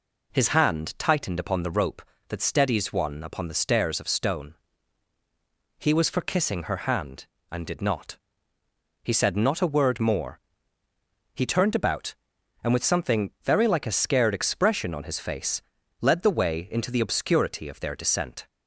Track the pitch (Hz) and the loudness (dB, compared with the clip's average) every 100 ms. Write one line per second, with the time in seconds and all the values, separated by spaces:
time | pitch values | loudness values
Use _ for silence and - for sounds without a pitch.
0 | _ _ _ - 117 156 139 80 80 - | _ _ _ 0 2 4 4 0 -6 -2
1 | - 151 - 87 - 90 85 92 90 - | 0 2 0 -4 0 0 0 0 0 -2
2 | - _ _ 101 - - 139 110 - 101 | -20 _ _ -4 0 2 2 2 0 -2
3 | 76 73 80 - 85 78 - 117 87 78 | -2 -4 -8 -6 -4 -4 0 2 2 -4
4 | - - 107 85 71 - _ _ _ _ | -4 -2 -2 -2 -8 -18 _ _ _ _
5 | _ _ _ _ _ _ _ _ 151 156 | _ _ _ _ _ _ _ _ 0 2
6 | 160 - - 180 - 90 85 95 - 117 | 2 -2 -2 -2 -2 -4 -2 -4 -2 -2
7 | 73 65 - _ _ 87 85 85 101 82 | -4 -12 -18 _ _ -8 -6 -2 -2 -2
8 | - - _ _ _ _ _ _ _ _ | -6 -20 _ _ _ _ _ _ _ _
9 | - 113 107 92 117 156 170 147 135 - | -4 0 2 2 0 2 0 2 2 2
10 | 113 98 65 - _ _ _ _ _ _ | 0 0 -2 -12 _ _ _ _ _ _
11 | _ _ _ - 127 - 208 202 92 73 | _ _ _ -4 0 2 2 2 0 -2
12 | - - _ _ _ _ 117 123 - 180 | -6 -14 _ _ _ _ 0 2 2 0
13 | 170 110 98 _ - 165 233 170 117 - | 2 0 0 _ 0 2 4 2 0 -2
14 | - 131 113 95 - - 202 208 92 76 | 2 4 2 2 -4 2 0 2 -4 -4
15 | 76 - - 69 - - _ _ _ _ | -6 -8 -6 -6 -6 -8 _ _ _ _
16 | 120 165 220 135 90 80 90 113 117 123 | 2 4 2 2 0 0 -2 -4 0 0
17 | 110 - - 165 95 - 73 - 78 69 | 0 -2 2 2 2 -4 -10 -6 -6 -4
18 | 82 - 69 - - _ | -2 -2 -4 -10 -20 _